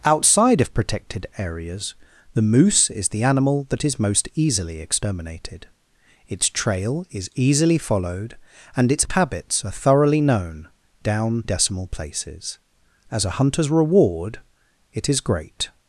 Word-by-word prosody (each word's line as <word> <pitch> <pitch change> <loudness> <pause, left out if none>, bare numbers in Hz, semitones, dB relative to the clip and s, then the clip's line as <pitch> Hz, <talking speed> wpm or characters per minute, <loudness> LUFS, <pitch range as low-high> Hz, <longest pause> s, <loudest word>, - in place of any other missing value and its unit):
Outside 205 +10 +6
of - - -2
protected - - -6
areas, 85 +3 -8 0.4
the 115 - 0
moose 130 - +5
is 100 -4 -2
the 110 +2 -5
animal 135 +1 +1
that 150 - -3
is 140 -3 -1
most 100 -3 +1
easily 100 - -1
exterminated. 80 -1 -5 0.6
Its - - +1
trail 120 - -3
is 100 -3 -8
easily 145 +5 +3
followed, 100 - -5 0.4
and 125 0 +2
its 150 - +3
habits 185 -2 -1
are 100 -3 -9
thoroughly 145 +2 +4
known, 90 - -1 0.3
down 110 +2 -2
decimal 95 -3 -1
places. 80 -5 -9 0.5
As 110 -2 -1
a 95 +5 -5
hunter's 140 +3 +1
reward 160 - +2 0.5
it 110 - -6
is 140 -2 +2
Great. 85 -10 -4
115 Hz, 130 wpm, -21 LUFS, 95-145 Hz, 0.6 s, Outside